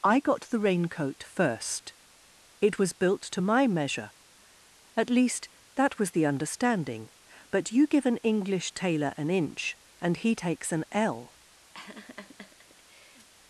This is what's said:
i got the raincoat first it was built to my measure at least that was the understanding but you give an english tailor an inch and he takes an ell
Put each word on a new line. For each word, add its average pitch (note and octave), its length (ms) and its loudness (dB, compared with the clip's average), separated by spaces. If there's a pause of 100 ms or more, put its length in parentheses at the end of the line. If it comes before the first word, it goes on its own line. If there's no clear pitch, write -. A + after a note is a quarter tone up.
i G#3+ 160 6
got - 220 0
the - 180 -4
raincoat F3 600 0
first - 720 -2 (640)
it G#3 220 2
was F#3+ 140 0
built F#3+ 280 0 (100)
to F#3 100 -4
my A3 260 4
measure C#3+ 460 -2 (840)
at A3+ 140 0
least B3 400 0 (280)
that C4 220 0
was G3 120 0
the D#3 160 2
understanding C#3+ 840 -2 (400)
but G3 220 0
you C4+ 140 6
give D4 180 2
an A#3+ 180 2
english G3 520 0
tailor D#3 420 0
an D3+ 140 -2
inch - 480 -2 (240)
and F3 160 0
he A3+ 180 0
takes - 340 -4
an D#3+ 220 -2
ell D3 460 -4 (2000)